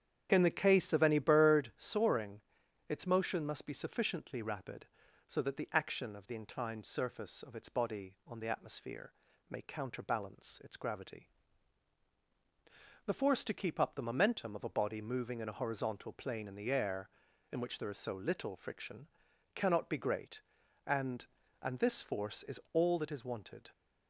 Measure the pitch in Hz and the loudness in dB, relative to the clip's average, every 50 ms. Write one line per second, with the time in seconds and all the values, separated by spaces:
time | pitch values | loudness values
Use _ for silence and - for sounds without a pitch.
0 | _ _ _ _ _ - 190 185 180 170 170 - - 196 196 190 - - - 147 | _ _ _ _ _ 4 6 6 6 6 4 4 6 6 6 6 6 4 4 6
1 | 160 151 151 151 - - 151 151 156 156 156 151 139 - _ _ - - - 214 | 6 6 6 4 6 8 8 10 10 10 8 6 4 0 _ _ -10 -2 0 2
2 | 226 214 143 113 107 101 101 107 _ _ _ _ _ _ _ _ _ _ 151 - | 4 4 4 2 0 -4 -10 -16 _ _ _ _ _ _ _ _ _ _ -6 -4
3 | - 185 185 190 190 - - 170 151 147 156 - - - 135 - - - - - | 2 2 2 4 4 2 0 0 0 -2 -4 -6 -6 -6 -4 -4 -4 -2 -2 0
4 | 220 - - 151 - - - 120 107 110 107 98 - - 110 113 - _ _ _ | 0 0 -2 -4 -6 -6 -6 -4 -2 -2 -4 -4 -6 -10 -10 -12 -14 _ _ _
5 | _ _ _ _ _ _ - - 123 135 139 - 151 _ - 160 - - - - | _ _ _ _ _ _ -2 0 0 0 -2 -2 -8 _ 2 0 2 2 -6 -4
6 | 131 110 101 101 98 - 120 110 107 - - - 120 113 113 110 101 - - - | -4 -6 -6 -10 -8 -8 -8 -8 -8 -8 -6 -4 -4 -4 -4 -6 -8 -6 -2 -2
7 | 131 120 - - 107 - - - - 139 110 113 - - _ 131 120 113 113 101 | -2 -2 -4 -8 -10 -8 -8 -12 -12 -10 -10 -12 -12 -4 _ 0 0 0 -2 -6
8 | 95 95 98 _ _ - 120 113 110 113 110 - 101 - - - - 127 - 55 | -8 -10 -14 _ _ -12 -8 -6 -2 -2 -2 -2 -4 -12 -12 -10 -8 -10 -10 -10
9 | - - _ _ _ _ _ _ _ _ - 117 - - - 151 139 123 - - | -12 -16 _ _ _ _ _ _ _ _ -10 -10 -10 -8 -6 -6 -4 -4 -6 -8
10 | 101 - 120 110 101 98 - - - - - - - - - - - 120 110 95 | -2 0 0 0 0 -6 -12 -12 -12 -12 -12 -12 -12 -14 -12 -6 -4 -4 -4 -4
11 | 95 - - - - _ _ _ _ _ _ _ _ _ _ _ _ _ _ _ | -8 -12 -14 -16 -18 _ _ _ _ _ _ _ _ _ _ _ _ _ _ _
12 | _ _ _ _ _ _ _ _ _ _ _ _ _ - - - - - - - | _ _ _ _ _ _ _ _ _ _ _ _ _ -20 -20 -20 -20 -20 -20 -10
13 | _ - 196 - 269 285 269 - - - 202 - - 175 - - 147 - _ - | _ -6 -2 2 4 4 4 4 0 -4 -4 0 -2 -2 2 2 0 0 _ -4
14 | 120 117 117 135 190 233 226 - - 107 104 104 - 110 - 117 104 104 110 107 | -2 -2 4 4 4 4 4 -2 -6 -6 -8 -6 -6 -2 0 0 0 0 -2 -6
15 | 107 110 123 127 120 110 123 117 110 110 101 - 123 117 113 104 131 110 107 98 | -4 -2 -2 -2 -2 -4 -4 -4 -4 -6 -4 -4 -4 -4 -2 -2 -2 -2 -2 -4
16 | - 113 - - - 139 120 110 107 101 98 104 104 117 135 135 110 98 95 95 | -8 -12 -12 -6 -6 -4 -4 -4 -6 -8 -8 -6 -2 0 0 2 2 0 -2 -4
17 | 95 _ _ _ _ _ _ _ _ _ - 127 120 123 - - 120 104 101 - | -6 _ _ _ _ _ _ _ _ _ -6 -6 -4 -4 -6 -6 -4 -6 -6 -4
18 | - 113 98 95 98 139 185 - - 110 95 - - - - - - - - - | -4 -6 -6 -2 -2 -4 -4 -2 -4 -8 -8 -6 -8 -10 -10 -8 -10 -12 -12 -14
19 | 151 _ _ _ _ _ _ _ _ _ _ - - 190 175 165 - _ 151 127 | -16 _ _ _ _ _ _ _ _ _ _ -2 2 4 4 2 2 _ -4 -2
20 | - 131 107 95 - - - - _ _ _ _ _ _ _ _ _ - 143 139 | 2 0 0 0 -2 -12 -16 -18 _ _ _ _ _ _ _ _ _ 0 0 0
21 | 135 131 123 120 - _ _ _ _ _ _ _ - 127 127 127 233 247 - - | 0 -2 -4 -6 -8 _ _ _ _ _ _ _ -6 -4 0 2 2 2 2 0
22 | - - 131 104 104 104 - - - - 127 - _ _ - 165 170 175 175 165 | -2 -2 -2 -2 -2 -2 -4 -8 -8 -8 -8 -10 _ _ 2 4 4 4 2 0
23 | 151 143 151 127 113 123 120 110 - - - - _ - _ _ _ _ _ _ | 0 -2 -4 -6 -4 -6 -6 -6 -6 -12 -16 -14 _ -18 _ _ _ _ _ _
24 | _ | _